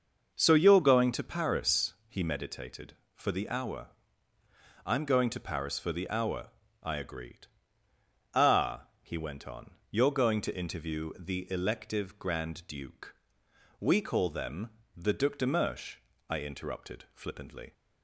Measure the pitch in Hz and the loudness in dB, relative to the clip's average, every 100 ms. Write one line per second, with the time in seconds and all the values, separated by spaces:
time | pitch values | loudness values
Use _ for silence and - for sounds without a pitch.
0 | _ _ _ - - 156 185 196 139 127 | _ _ _ 0 6 8 10 8 8 6
1 | 123 120 - 170 156 82 - - - _ | 6 0 -6 -4 0 0 0 -2 -2 _
2 | _ 98 85 71 71 - 64 - - - | _ -2 -2 -2 -4 -8 -10 -12 -16 -18
3 | _ _ 104 90 101 127 123 67 58 _ | _ _ -4 -4 -4 -6 -6 -8 -12 _
4 | _ _ _ _ _ _ - - - 123 | _ _ _ _ _ _ -20 -14 -2 -2
5 | 143 127 123 113 - 71 69 - 87 80 | 4 4 4 -2 -4 -4 -4 -4 -4 -2
6 | 92 113 110 65 62 _ _ _ - 76 | -2 -2 -2 -4 -8 _ _ _ -6 -6
7 | 67 65 62 - - _ _ _ _ _ | -6 -10 -12 -16 -20 _ _ _ _ _
8 | _ _ _ 131 143 104 64 62 - _ | _ _ _ 2 4 4 2 -6 -14 _
9 | - 82 78 69 - 60 - - _ 101 | -8 -6 -6 -8 -12 -12 -16 -20 _ 2
10 | 135 135 120 107 101 90 87 87 80 78 | 2 4 2 2 -2 -4 -4 -4 -4 -2
11 | 80 - 87 92 - 92 95 117 - 107 | -4 -8 -4 -4 -2 -2 0 -2 -4 -6
12 | 95 - 95 82 80 80 - 71 67 - | -6 -6 -4 -2 -4 -8 -10 -10 -10 -14
13 | - _ _ _ _ _ _ _ 110 202 | -20 _ _ _ _ _ _ _ 2 2
14 | 208 113 87 73 64 76 117 - _ - | 2 0 0 -2 -6 -6 -10 -14 _ -2
15 | 85 98 143 - 127 165 101 62 - - | -2 2 0 0 0 2 0 -2 -12 -16
16 | _ _ _ 80 73 69 76 60 - - | _ _ _ -4 -4 -6 -6 -8 -10 -14
17 | - - 90 - 69 64 60 _ _ _ | -16 -10 -10 -10 -12 -14 -16 _ _ _